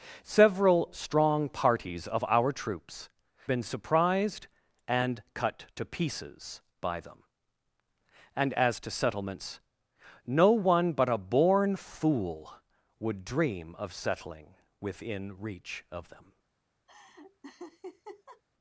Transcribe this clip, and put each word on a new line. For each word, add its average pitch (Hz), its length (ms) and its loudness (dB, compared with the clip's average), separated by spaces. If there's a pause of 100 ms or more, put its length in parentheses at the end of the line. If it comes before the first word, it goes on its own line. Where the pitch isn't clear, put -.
(240)
Several 190 680 6
strong 151 560 2
parties 92 580 0
of 120 200 -2
our 120 240 4
troops - 580 -8 (380)
been 123 160 0
surprised 180 840 0 (400)
and 123 360 0 (100)
cut - 420 -4
to 113 100 -6
pieces - 760 -8 (200)
by 85 200 -4
them; 80 220 -20 (1120)
and 135 180 0
as 123 280 2
to 113 100 -10
settlements, 101 680 -4 (680)
no 160 260 4
one 175 420 2
but 127 160 2
a 117 80 2
born 180 580 2
fool 95 760 -2 (460)
would 104 260 -4
dream 101 520 -4
of 98 160 -8
settling 85 640 -6 (260)
within 98 580 -8
reach 98 520 -12
of 85 180 -12
them. - 240 -20 (2250)